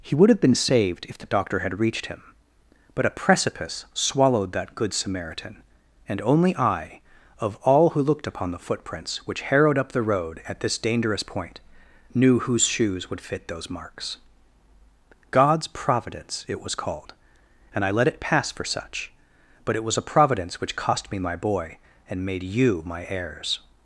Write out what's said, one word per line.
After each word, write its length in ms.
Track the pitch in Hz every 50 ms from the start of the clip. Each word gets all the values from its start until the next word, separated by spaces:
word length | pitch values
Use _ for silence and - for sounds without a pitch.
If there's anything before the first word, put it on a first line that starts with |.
He 140 | - - 147
would 140 | 139 190 220
have 120 | 240 -
been 140 | - 135 120
saved 500 | - - - 139 120 104 92 85 - -
if 120 | - -
the 100 | - -
doctor 320 | - 113 101 92 - - 92
had 200 | 90 95 92 95
reached 280 | 113 113 - - -
him; 160 | - 82 - - - _ _ _ _ _ _ _ _ _ _ _ _ _
but 100 | - -
a 60 | 107
precipice 760 | - - - - 185 - - - - - 87 82 - - - _ _
swallowed 580 | - - - - 135 135 135 127 107 98 92
that 220 | - 95 92 - -
good 220 | - 117 98 -
Samaritan, 680 | - - 104 95 90 85 80 - - - - - - _ _ _ _ _ _ _ _ _ -
and 100 | 107 - 101
only 340 | 113 143 160 175 185 175
I, 440 | - 127 110 95 82 78 - - - _ _ _ - _ _ _ _
of 160 | 117 104 101
all 340 | - - 131 135 147 170 160
who 100 | - 156
looked 240 | 135 156 - - -
upon 240 | 101 - - 95 90
the 100 | 87 -
footprints 680 | - - 110 - - - - 82 82 - - - -
which 220 | - 98 - - -
harrowed 280 | 135 139 151 151 143
up 140 | 135 131 -
the 100 | - 131
road 400 | 113 107 104 92 85 82 80 - -
at 140 | - 98 -
this 180 | - 110 - -
dangerous 420 | - 113 113 120 113 110 104 95
point, 400 | - - - 101 87 - - - - - - - - _ - _ _ _ -
knew 240 | 120 127 131 127 117
whose 260 | - 135 123 113 -
shoes 460 | - - - 117 104 92 92 - -
would 100 | 98 90
fit 260 | - - - 95 _
those 220 | - 85 82 - -
marks. 480 | 90 85 82 - _ - - - - - _ _ _ _ _ _ _ _ _ _ _ _ _ _ _ _ _ _ - _ _ _
God's 380 | - 131 135 147 160 160 -
providence, 760 | - _ - - - 127 117 - - - 78 - - - - -
it 140 | - 101 -
was 140 | - - -
called, 380 | - - 98 82 73 - - - _ _ _ _ _ _ _ _ _ _ _ -
and 120 | 107 98
I 60 | 95
let 160 | 98 110 127
it 120 | 151 - -
pass 320 | - - 165 147 - -
for 140 | - - -
such; 480 | - - - - - - - - - _ _ _ _ _ _ _ _ _ _ _
but 100 | - 110
it 80 | 110 110
was 160 | 113 - -
a 100 | - -
providence 500 | - 160 151 139 131 98 87 90 - -
which 160 | - - -
cost 360 | - - - 120 - - -
me 80 | 107 98
my 160 | 92 87 85
boy 420 | 85 - 107 104 92 82 80 - _ _ _ _ _ _ -
and 160 | 101 92 92
made 160 | 95 95 92
you 400 | 90 92 98 117 131 123 98 82 78
my 180 | 87 82 87 87
heirs." 540 | - 98 92 87 80 - - - - - - _ _ _ _ _